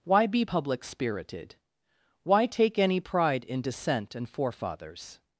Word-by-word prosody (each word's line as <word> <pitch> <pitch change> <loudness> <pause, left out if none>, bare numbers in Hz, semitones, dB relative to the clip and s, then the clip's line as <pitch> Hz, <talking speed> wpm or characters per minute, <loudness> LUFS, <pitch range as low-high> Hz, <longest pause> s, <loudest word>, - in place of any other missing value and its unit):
Why 200 +5 +6
be 235 +2 +1
public 145 - -2
spirited? 115 -8 -7 0.7
Why 200 +7 +5
take 225 -3 +2
any 185 -2 +4
pride 160 -8 +1
in 130 +1 -5
descent 130 -3 -3
and 120 0 -7
forefathers? 130 -1 -7
155 Hz, 135 wpm, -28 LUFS, 125-195 Hz, 0.7 s, Why